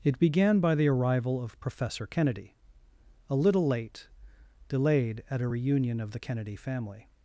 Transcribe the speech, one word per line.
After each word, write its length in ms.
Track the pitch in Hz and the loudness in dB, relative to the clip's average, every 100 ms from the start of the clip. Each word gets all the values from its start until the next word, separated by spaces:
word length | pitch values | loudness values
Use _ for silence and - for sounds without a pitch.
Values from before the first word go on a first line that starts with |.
It 140 | 147 131 | 0 4
began 420 | 170 156 202 208 | 2 4 4 4
by 140 | 175 | 2
the 140 | 151 147 | 2 2
arrival 560 | 127 123 127 120 127 | 2 2 0 -2 -4
of 180 | 117 - | -6 -8
Professor 480 | 123 - 120 - 107 | -10 -6 -8 -6 -6
Kennedy, 480 | - 147 98 92 _ - - - _ - - - | 0 0 -2 -12 _ -20 -20 -20 _ -20 -20 -4
a 60 | |
little 320 | 139 180 190 156 | 2 2 4 2
late, 400 | 120 113 - - - - - - _ - | 0 -4 -16 -20 -20 -20 -20 -20 _ -6
delayed 540 | 135 147 147 117 113 - | 0 4 4 2 -4 -6
at 120 | 131 | -4
a 60 | 123 | -2
reunion 520 | 120 127 139 123 113 | -2 0 2 2 -2
of 120 | 110 | -6
the 80 | 120 | -8
Kennedy 360 | - 117 107 | -6 -6 -6
family. 540 | 101 - 131 107 101 - _ | -10 -8 -6 -8 -12 -20 _